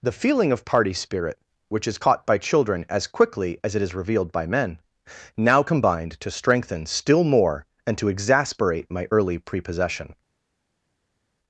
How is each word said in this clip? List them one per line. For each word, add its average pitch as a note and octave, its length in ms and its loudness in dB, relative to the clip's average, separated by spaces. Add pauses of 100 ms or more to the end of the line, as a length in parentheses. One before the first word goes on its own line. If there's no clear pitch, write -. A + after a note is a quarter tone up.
The B2 160 -2
feeling A#3+ 320 2
of A#2 140 -2
party G#2+ 280 4
spirit, F2 440 -4 (320)
which G#2+ 180 -2
is G#2+ 120 -4
caught - 280 2
by G#2+ 140 4
children G#2+ 500 0
as G2 200 -4
quickly G2+ 560 0
as G#2 100 -2
it G#2 80 0
is F2+ 140 -4
revealed F#2+ 340 -2
by E2 160 -4
men, F#2+ 320 -2 (580)
now B2+ 280 4
combined F2+ 580 0
to G2+ 100 -8
strengthen A2+ 540 -2
still D#3 400 0
more F#2+ 400 2 (220)
and A2+ 100 -2
to G#2 140 -2
exasperate G2+ 800 0
my F2+ 220 -6
early F#2+ 260 2
prepossession. F2 800 -6 (1300)